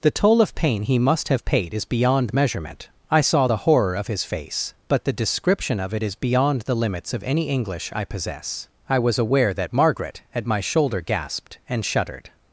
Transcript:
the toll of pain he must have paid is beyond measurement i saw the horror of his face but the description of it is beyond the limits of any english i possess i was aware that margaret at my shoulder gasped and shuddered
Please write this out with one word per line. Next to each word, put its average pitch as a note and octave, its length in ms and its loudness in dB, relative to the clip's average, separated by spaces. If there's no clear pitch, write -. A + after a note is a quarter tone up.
the D3+ 100 4
toll A3+ 300 4
of - 140 2
pain A#2+ 280 0
he B2+ 140 2
must C3 300 2
have C3+ 180 0
paid G2+ 300 0
is G#2+ 100 -2
beyond B2 480 2
measurement B2 560 -2
i D#3 100 6
saw E3 260 4
the A2+ 200 0
horror A2 300 4
of G2+ 120 -4
his G2+ 160 -4
face - 500 -6
but C3+ 160 0
the C#3+ 80 0
description A#2 720 -2
of F#2+ 120 -4
it G#2+ 100 -2
is G2+ 120 -4
beyond B2+ 460 0
the B2+ 140 -2
limits G#2+ 380 -2
of A#2 120 -6
any D3+ 240 -2
english A2 440 -4
i G#2+ 120 -4
possess - 640 -8
i C3 100 2
was A#2 200 2
aware A#2 340 2
that F2+ 200 -4
margaret B2+ 500 0
at A2+ 140 -4
my G#2+ 140 0
shoulder A#2 400 0
gasped - 680 -6
and A#2+ 180 -4
shuddered - 460 -4